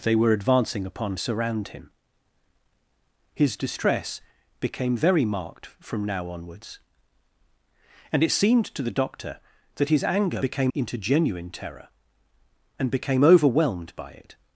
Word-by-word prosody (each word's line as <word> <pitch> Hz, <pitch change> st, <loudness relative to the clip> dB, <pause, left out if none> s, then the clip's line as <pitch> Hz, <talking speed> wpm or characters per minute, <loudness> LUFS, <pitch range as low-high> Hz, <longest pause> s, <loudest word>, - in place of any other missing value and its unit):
They 115 Hz, 0 st, +2 dB
were 115 Hz, 0 st, +4 dB
advancing 110 Hz, -1 st, +1 dB
upon 95 Hz, 0 st, -6 dB
surround 115 Hz, 0 st, -3 dB
him. -, -, -16 dB, 1.4 s
His 140 Hz, -8 st, +1 dB
distress -, -, -2 dB, 0.4 s
became 125 Hz, -1 st, -2 dB
very 165 Hz, -1 st, +3 dB
marked 95 Hz, -6 st, -6 dB
from 105 Hz, -1 st, -6 dB
now 95 Hz, -4 st, -4 dB
onwards, 85 Hz, -1 st, -12 dB, 1.3 s
and 150 Hz, -, +2 dB
it 165 Hz, -, +3 dB
seemed 225 Hz, +2 st, +4 dB
to 140 Hz, -, -7 dB
the 120 Hz, -, -3 dB
doctor 135 Hz, -1 st, -4 dB, 0.4 s
that 145 Hz, 0 st, -1 dB
his 150 Hz, -3 st, +2 dB
anger 195 Hz, -6 st, 0 dB
became 130 Hz, -1 st, -1 dB
into 120 Hz, -3 st, -4 dB
genuine 105 Hz, -, 0 dB
terror -, -, -12 dB, 0.9 s
and 130 Hz, -, 0 dB
became 130 Hz, +1 st, 0 dB
overwhelmed 145 Hz, -, +5 dB
by -, -, -11 dB
it. -, -, -22 dB
125 Hz, 130 wpm, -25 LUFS, 105-145 Hz, 1.4 s, overwhelmed